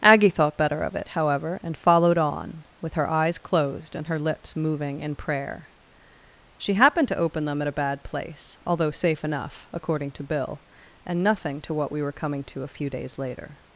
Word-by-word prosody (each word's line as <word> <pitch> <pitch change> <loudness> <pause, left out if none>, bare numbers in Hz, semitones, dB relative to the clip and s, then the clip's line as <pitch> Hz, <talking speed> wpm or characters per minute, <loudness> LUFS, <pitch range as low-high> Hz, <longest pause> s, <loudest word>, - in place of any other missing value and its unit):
Aggie 210 -2 +11
thought 150 -3 +2
better 150 -1 +2
of - - -3
it, - - -5
however, 160 +2 0
and 165 -3 -6
followed 170 0 +6
on, 155 0 -1 0.2
with 165 0 -6
her 150 -3 +2
eyes 160 +1 +2
closed 155 -2 -1
and 150 - -7
her 165 -2 -1
lips 155 0 -3
moving 150 -2 -2
in 150 -1 -4
prayer. 140 -1 -5 0.9
She 200 - 0
happened 280 - +7
to - - -1
open 160 -2 0
them 145 0 -2
at 145 - -1
a 145 - -4
bad 140 -1 -1
place, 160 -3 -8
although 170 -3 +1
safe 155 -1 +1
enough, 150 -2 -5
according 155 -4 -3
to 145 - -8
Bill, 140 0 -3 0.4
and 175 0 -1
nothing 175 -8 +1
to 160 - -5
what 150 -2 -2
we 150 0 -3
were 145 0 -2
coming 145 -2 -4
to 135 - -8
a 135 +1 -11
few 145 -2 -3
days 130 0 -7
later. 135 +2 -8
155 Hz, 200 wpm, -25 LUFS, 145-165 Hz, 0.9 s, Aggie